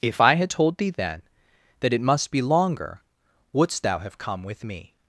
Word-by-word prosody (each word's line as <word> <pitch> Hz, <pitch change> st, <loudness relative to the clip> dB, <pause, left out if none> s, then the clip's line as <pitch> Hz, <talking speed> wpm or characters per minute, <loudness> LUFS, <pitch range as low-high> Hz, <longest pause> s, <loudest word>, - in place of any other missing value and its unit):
"If 115 Hz, -2 st, 0 dB
I 140 Hz, -, +9 dB
had 180 Hz, +2 st, 0 dB
told 165 Hz, 0 st, +1 dB
thee 200 Hz, -2 st, -1 dB
then, 85 Hz, -, -6 dB, 0.6 s
that 125 Hz, -1 st, +1 dB
it 120 Hz, -, +1 dB
must 140 Hz, +3 st, +2 dB
be 140 Hz, -2 st, 0 dB
longer, 165 Hz, +5 st, 0 dB, 0.5 s
wouldst -, -, +1 dB
thou -, -, 0 dB
have -, -, -13 dB
come 95 Hz, -1 st, -7 dB
with 105 Hz, +4 st, -11 dB
me? 100 Hz, -7 st, -12 dB
135 Hz, 200 wpm, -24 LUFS, 110-170 Hz, 0.6 s, I